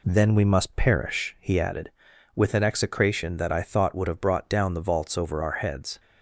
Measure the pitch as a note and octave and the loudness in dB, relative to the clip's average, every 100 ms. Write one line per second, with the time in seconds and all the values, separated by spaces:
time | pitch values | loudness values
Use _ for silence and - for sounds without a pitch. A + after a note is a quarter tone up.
0 | - F#2 G#2+ G#2+ G2+ F#2+ - - C3 E2+ | 2 4 4 4 4 2 0 2 2 2
1 | - - - - - F2+ F2 F2+ - _ | -2 -8 -8 -10 -2 0 0 -6 -12 _
2 | _ - _ - G#2 G#2+ G#2 - G2+ - | _ -20 _ 0 2 2 0 0 -4 0
3 | G#2 - E2+ E2+ E2+ E2 - G#2+ F#2+ F#2 | 0 0 -6 -4 -2 -2 -2 0 0 0
4 | F2+ D#2+ G2 F2+ - G#2 F#2+ E2+ F2 E2 | -4 -2 0 -2 -2 -2 0 -2 -2 -2
5 | D#2 - E2 D2+ D#2 - G2 C#2 C2 - | -2 -6 -4 -4 -4 -4 -8 -8 -12 -16
6 | _ _ | _ _